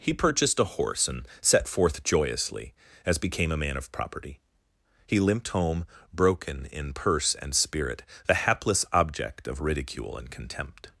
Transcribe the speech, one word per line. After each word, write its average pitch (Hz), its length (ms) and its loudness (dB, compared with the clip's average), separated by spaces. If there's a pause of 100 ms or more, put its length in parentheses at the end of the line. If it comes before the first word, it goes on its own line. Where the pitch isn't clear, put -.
He 160 120 0
purchased 147 440 2
a 123 40 4
horse - 440 0
and 64 200 -8 (140)
set - 260 4
forth - 360 2
joyously, 58 720 0 (320)
as 87 140 2
became 87 320 -2
a 80 60 0
man 71 200 -4
of 64 140 -10
property; - 480 -8 (680)
he 107 140 2
limped 101 300 4
home, 85 360 0 (260)
broken 85 540 2
in 71 280 -8
purse 76 420 2
and 69 180 -8
spirit, 69 480 -2 (240)
the 92 80 4
hapless - 580 2
object 80 560 0
of 64 140 -6
ridicule 67 560 -4
and - 140 -12
contempt. - 560 -12 (140)